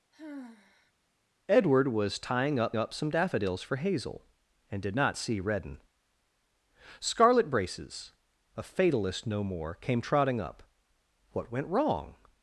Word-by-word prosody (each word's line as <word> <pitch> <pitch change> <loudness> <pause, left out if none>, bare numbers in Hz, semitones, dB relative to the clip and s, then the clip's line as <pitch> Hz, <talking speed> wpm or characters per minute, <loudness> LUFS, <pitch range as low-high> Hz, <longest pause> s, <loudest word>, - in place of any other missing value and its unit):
Edward 140 - +6
was 105 -5 -1
tying 130 +2 0
up 115 0 0
up 110 - -2
some 150 - -3
daffodils 110 - 0
for 135 - -4
Hazel, 175 - -4 0.5
and 100 - -6
did 100 +2 -5
not 140 +1 +2
see 110 -5 -3
Reddin. 105 0 -4 1.2
Scarlet 230 -6 +5
braces, 95 -8 -4 0.4
a - - -8
fatalist 110 - 0
no 105 -2 -2
more, 85 -4 -6
came 120 -2 -2
trotting 135 -3 +2
up. - - -10 0.7
'What - - -7
went - - -4
wrong?' - - 0
120 Hz, 125 wpm, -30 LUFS, 100-150 Hz, 1.2 s, Edward